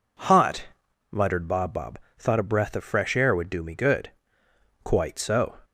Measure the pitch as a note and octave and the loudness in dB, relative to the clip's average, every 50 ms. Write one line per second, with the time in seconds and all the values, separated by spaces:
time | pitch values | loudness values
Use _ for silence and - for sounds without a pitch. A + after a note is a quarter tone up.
0 | _ _ _ - - - F#3+ F#3 B2+ C#2+ - - - - - _ _ _ _ _ | _ _ _ -12 2 6 6 6 6 4 -2 -8 -14 -16 -20 _ _ _ _ _
1 | _ _ - G#2 G2+ F#2+ F#2 F2 E2+ E2 F2+ F#2 F#2 F2+ - E2+ C2+ A#1 - - | _ _ -2 0 0 2 0 -2 -2 -2 -2 -2 -2 -2 -4 -8 -8 -8 -14 -16
2 | - _ _ _ - B2+ A2+ A2 G2+ G2+ A2 G#2 G#2 - - G2 - - - G#2+ | -20 _ _ _ -2 0 0 0 0 0 0 0 0 0 -4 -10 -8 -2 -2 -2
3 | G2 - - B2 C3 C3 G2+ F2 E2+ G2 G2 F2 E2 E2 E2 - A#2+ C#3 C#3 - | 0 0 0 2 2 2 2 0 -2 -4 -6 -6 -6 -8 -6 -2 0 0 0 0
4 | - - _ _ _ _ _ _ _ _ _ _ _ _ _ _ _ - A#2+ F#2+ | -4 -12 _ _ _ _ _ _ _ _ _ _ _ _ _ _ _ 0 2 2
5 | E2 D2+ - - - - - A#2+ A2 - - - - _ | 2 -2 -4 -8 -4 -2 0 0 0 -2 -6 -20 -20 _